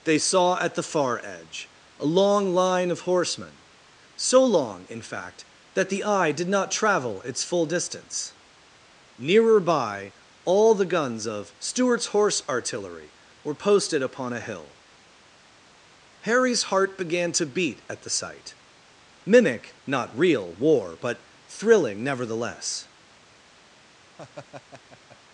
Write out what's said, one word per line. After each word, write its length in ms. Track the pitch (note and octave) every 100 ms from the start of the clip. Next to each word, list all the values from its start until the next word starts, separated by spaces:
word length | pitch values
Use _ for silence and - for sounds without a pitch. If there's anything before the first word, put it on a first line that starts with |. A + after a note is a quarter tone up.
They 140 | - D#3
saw 400 | - F#3+ F3+ F3+
at 160 | E3+
the 80 | F3
far 360 | - D#3+ C3 A#2
edge 460 | G2+ F2 E2 - - - - -
a 60 |
long 500 | C#3+ F3 G3 G3+ G3
line 340 | F3 F#3 F#3 F3+
of 120 | E3
horsemen, 580 | F3+ F3+ D#3+ - E2 C#2+ - - - - -
so 280 | - - B3+
long, 420 | C4 F3+ A#2+ F2+ F#2
in 120 | A2+
fact, 440 | - G#2+ F2+ - - - _
that 140 | - F#3+
the 140 | G3+
eye 280 | G#3 G3 E3
did 160 | C#3+ F3
not 240 | G3 F3+
travel 500 | - G#3+ F#3 B2 F#2+
its 220 | A#2+ A#2+
full 220 | - F3
distance. 680 | D#3 E3+ - G#2 - - - - - - - - - - - -
Nearer 420 | C3 G#3 A3+ G#3+
by, 540 | E3+ D#3 A2+ G2+ G2 - - -
all 300 | - G3 A3
the 140 | G3+ F#3
guns 400 | F3 C3+ A2+ A2
of 260 | G#2 G2+ -
"Stuart's 480 | - - B3+ A#3 -
Horse 340 | G#3 G#3 - -
Artillery" 640 | B2+ - A#2 G2 E2 D2+ - - -
were 120 | D3
posted 460 | C#3+ G3+ G3+ - D#3
upon 320 | B2+ - B2
a 60 | A#2+
hill. 380 | A2 F#2+ D2 - - - - - - _ - - _ - - - - -
Harry's 440 | G#3 B3 B3+ A#3
heart 320 | - F#3+ F#3+ F#3+
began 360 | F3 F3 F3
to 140 | - D#3
beat 360 | D3 E3 G2+ -
at 140 | G#2
the 60 | A2+
sight 460 | - F2 C#2+ - - - - - - - -
mimic, 520 | E3+ A#3 F#3 A2+ - -
not 320 | - C3+ G#2+ A2+
real, 360 | F3 B2+ F2+
war, 420 | E2+ D3 C#3+ F2+ E2
but 240 | A#2+ A#2 - - -
thrilling 560 | - G#3 A3 C3 G2
nevertheless. 840 | C3 C3 A#2+ A2+ A2+ E2 - - - - - - - - - - - - - _ - - D3 - C#3 C3+ - C3+ - B2+ - C3 _